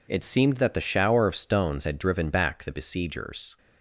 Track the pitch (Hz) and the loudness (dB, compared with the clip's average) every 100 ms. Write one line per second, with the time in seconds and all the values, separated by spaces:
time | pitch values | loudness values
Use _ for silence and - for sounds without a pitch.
0 | _ 95 - 127 139 127 123 - - 98 | _ -2 2 4 4 2 0 0 -2 0
1 | 98 117 104 - - 104 85 73 73 71 | 4 4 2 0 0 0 0 -2 -4 -2
2 | 92 90 78 90 80 - - 73 - 92 | -2 0 0 0 0 -2 -10 -6 -4 -4
3 | 87 - - - - - _ _ | -4 -6 -8 -4 -4 -4 _ _